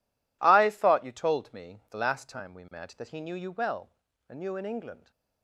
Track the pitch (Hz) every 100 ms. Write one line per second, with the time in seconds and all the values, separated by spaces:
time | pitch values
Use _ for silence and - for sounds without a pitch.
0 | _ _ _ _ 160 196 214 214 196 147
1 | 127 - 165 151 - 104 87 101 _ 107
2 | 120 135 - 127 92 92 90 85 85 -
3 | 120 156 160 180 180 185 233 107 92 _
4 | _ _ _ 135 190 190 196 233 131 -
5 | _ _ _ _